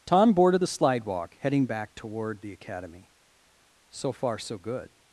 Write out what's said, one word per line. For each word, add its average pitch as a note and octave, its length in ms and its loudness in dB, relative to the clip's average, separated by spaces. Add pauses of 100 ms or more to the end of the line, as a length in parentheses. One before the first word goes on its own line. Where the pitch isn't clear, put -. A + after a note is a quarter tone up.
Tom G#3 280 6
boarded F3+ 280 6
the F3+ 60 2
slidewalk G#2+ 720 -2
heading C#3 260 0
back A2 300 -8
toward A2 460 -8
the G#2 120 -14
Academy. F2+ 580 -14 (760)
So - 240 -6
far, A#2 260 -4
so - 180 -12
good. G#2 320 -10 (240)